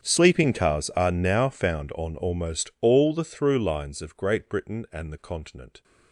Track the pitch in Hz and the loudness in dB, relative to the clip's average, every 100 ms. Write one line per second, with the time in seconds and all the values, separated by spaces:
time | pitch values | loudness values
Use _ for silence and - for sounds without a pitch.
0 | - - 175 175 151 - 85 76 - - | -2 6 6 6 2 2 0 0 -2 0
1 | 90 87 90 104 131 - 92 78 73 - | 0 2 2 2 0 0 -2 -2 -8 -8
2 | 82 80 92 87 82 80 - _ 117 131 | -8 -4 -4 -4 -4 -6 -10 _ 4 6
3 | 151 156 160 - 143 135 98 76 73 71 | 4 0 -8 -2 0 2 0 -2 -6 -12
4 | 78 - 98 107 - 104 - 110 - 78 | -14 -6 -2 -2 -2 -6 -6 -10 -10 -10
5 | 80 76 - 82 73 - 62 - _ _ | -10 -12 -10 -10 -10 -18 -20 -20 _ _
6 | _ | _